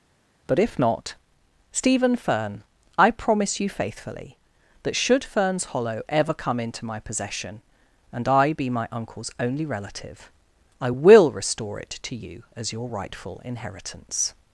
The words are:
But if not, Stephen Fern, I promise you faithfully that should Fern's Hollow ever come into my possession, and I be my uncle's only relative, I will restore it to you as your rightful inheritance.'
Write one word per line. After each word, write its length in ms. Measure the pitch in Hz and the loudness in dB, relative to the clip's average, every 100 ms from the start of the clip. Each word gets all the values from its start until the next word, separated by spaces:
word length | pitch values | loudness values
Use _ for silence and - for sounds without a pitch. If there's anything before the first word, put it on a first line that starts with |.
| _ _ _ _ - | _ _ _ _ -2
But 120 | 135 | 2
if 200 | 226 - | 2 2
not, 360 | 120 104 - - _ _ _ _ _ | 0 0 -6 -14 _ _ _ _ _
Stephen 440 | - 262 262 254 247 | 0 2 4 2 0
Fern, 480 | - 110 107 107 - _ _ - | 0 -2 -2 -8 -16 _ _ 4
I 120 | 190 | 4
promise 500 | - - 214 202 - | 4 0 2 0 -2
you 100 | 196 | -4
faithfully 680 | - - - - - - _ _ _ _ _ | -4 -6 -8 -12 -12 -16 _ _ _ _ _
that 140 | 139 - | -6 -2
should 280 | - 269 | 2 2
Fern's 400 | - 220 190 185 | 2 0 0 -2
Hollow 380 | - 131 117 110 - | -4 -4 -4 -6 -2
ever 260 | 151 156 | 0 0
come 260 | 151 - 120 | -2 -2 -2
into 240 | 117 - | -4 -6
my 160 | 113 107 | -10 -10
possession, 640 | - 107 101 - 95 110 _ _ _ _ _ | -8 -8 -6 -8 -10 -14 _ _ _ _ _
and 160 | 123 120 | -6 2
I 240 | 135 143 | 4 4
be 180 | 160 127 | 0 -4
my 200 | 123 113 | -4 -4
uncle's 400 | 117 113 - 110 - | -8 -10 -12 -14 -4
only 260 | 123 139 | -4 -2
relative, 680 | 156 107 98 - 76 - - _ _ _ _ _ | -4 -6 -8 -12 -14 -16 -20 _ _ _ _ _
I 100 | 127 | -4
will 420 | 127 165 220 151 | 6 10 12 10
restore 480 | 104 - - 107 104 | 2 -6 -6 -8 -10
it 120 | - - | -10 -12
to 140 | - | -10
you 260 | 120 90 85 - | -10 -12 -16 -16
as 180 | - 107 | -10 -8
your 160 | 113 123 | -6 -6
rightful 540 | 110 92 - 95 90 | -6 -8 -10 -12 -12
inheritance.' 880 | - 120 92 92 - 85 - - - - _ | -10 -10 -10 -12 -14 -16 -10 -4 -4 -6 _